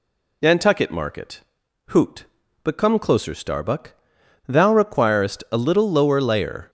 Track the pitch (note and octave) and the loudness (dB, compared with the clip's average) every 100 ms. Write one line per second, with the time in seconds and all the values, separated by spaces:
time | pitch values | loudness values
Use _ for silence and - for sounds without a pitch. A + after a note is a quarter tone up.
0 | _ _ _ _ D#3 E3+ G#3 F#3+ - E2 | _ _ _ _ 0 2 2 0 -4 -4
1 | D2 - - - _ _ _ _ - - | -8 -10 -18 -18 _ _ _ _ 0 0
2 | - - - _ _ _ - - G#3+ A3 | 0 -6 -20 _ _ _ -10 -2 0 0
3 | - C3+ - D2 - D2 D#2 C3+ - _ | 0 0 -2 -12 -8 -6 -6 -8 -10 _
4 | _ _ _ _ - C3+ G3 A3 G#3 - | _ _ _ _ -2 2 4 4 2 2
5 | A2+ G#2+ G2+ - - A#2 B2 F#3+ G#3+ D#3 | 2 2 0 -6 -6 -4 0 0 2 2
6 | D3 C#3 B2+ G#2+ E2 - E2+ | 2 0 0 -2 -2 -8 -14